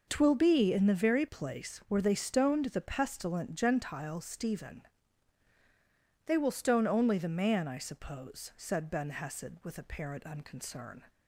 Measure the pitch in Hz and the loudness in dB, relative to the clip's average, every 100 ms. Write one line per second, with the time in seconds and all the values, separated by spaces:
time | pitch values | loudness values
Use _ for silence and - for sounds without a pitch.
0 | _ - 294 269 339 320 196 196 202 185 | _ 4 4 6 6 6 6 6 4 6
1 | 220 247 302 - 139 123 - - - 202 | 4 4 0 -4 -8 -8 -10 -14 -2 2
2 | 202 202 - 262 269 302 269 185 - - | 2 2 2 2 4 2 -2 -4 -4 -2
3 | 269 - 180 175 - 165 233 254 - 139 | -2 -2 -4 -4 -6 0 2 2 -2 -8
4 | 151 160 - - 226 208 131 - _ _ | -8 -8 -10 -6 -4 -4 -6 -16 _ _
5 | _ _ _ _ _ _ _ _ _ _ | _ _ _ _ _ _ _ _ _ _
6 | _ _ - 320 277 - - 233 214 208 | _ _ 0 2 2 0 2 4 4 2
7 | 240 196 165 165 208 214 151 127 - 139 | 2 2 -2 0 2 2 -2 -8 -10 -12
8 | - 139 131 - - _ - 175 156 160 | -12 -12 -12 -14 -16 _ -4 -4 -2 -6
9 | 147 139 139 - - 165 175 160 143 - | -6 -8 -10 -10 -12 -12 -12 -12 -10 -8
10 | 143 143 156 151 - 135 - 131 120 - | -8 -10 -10 -12 -12 -12 -12 -12 -12 -14
11 | - _ | -20 _